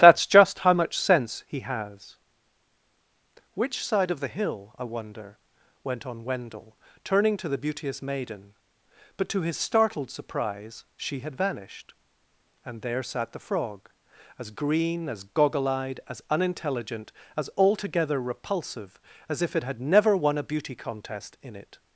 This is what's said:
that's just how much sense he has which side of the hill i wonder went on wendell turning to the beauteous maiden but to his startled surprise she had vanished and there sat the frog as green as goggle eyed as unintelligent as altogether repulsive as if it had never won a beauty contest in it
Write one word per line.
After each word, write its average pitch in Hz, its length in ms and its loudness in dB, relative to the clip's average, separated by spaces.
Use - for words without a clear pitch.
that's 170 240 12
just - 340 8
how 185 140 6
much 175 240 0
sense 135 480 2
he 139 140 -8
has 104 580 -8
which 254 320 -4
side 190 240 2
of 160 100 -2
the 139 80 -4
hill 120 520 -4
i 127 40 -4
wonder 107 540 -8
went 127 240 -6
on 117 160 -10
wendell 120 520 -8
turning 208 340 2
to 180 100 -8
the 139 120 -2
beauteous 139 420 -6
maiden 113 540 -8
but 190 140 -2
to 190 140 0
his 165 140 -4
startled 220 520 0
surprise 110 760 -6
she - 220 -6
had 131 180 -10
vanished 135 560 -6
and 117 160 -10
there 127 220 -2
sat 120 280 -6
the - 60 -14
frog 117 520 -6
as 113 100 -8
green 165 580 -2
as 104 160 -6
goggle 143 440 2
eyed 135 320 -4
as - 220 -10
unintelligent 139 800 -2
as - 180 -4
altogether 175 640 2
repulsive 123 800 -6
as 147 140 -2
if - 120 -4
it 165 80 0
had 120 160 -6
never 190 380 6
won 147 220 2
a 143 40 -6
beauty 147 300 -6
contest 110 680 -10
in 120 120 -14
it - 220 -18